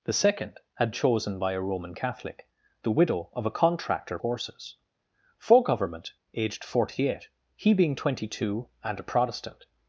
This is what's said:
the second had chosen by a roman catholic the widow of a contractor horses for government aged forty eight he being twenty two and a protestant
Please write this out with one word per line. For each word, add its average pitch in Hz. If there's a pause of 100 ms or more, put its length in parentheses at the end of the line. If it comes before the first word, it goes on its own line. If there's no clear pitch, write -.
the 113
second 202 (160)
had 113
chosen 107
by 95
a 92
roman 90
catholic - (340)
the 113
widow 110
of 110
a 110
contractor 170
horses - (640)
for 240
government 87 (220)
aged 110
forty 123
eight - (260)
he 214
being 170
twenty 113
two 110 (160)
and 104
a -
protestant - (220)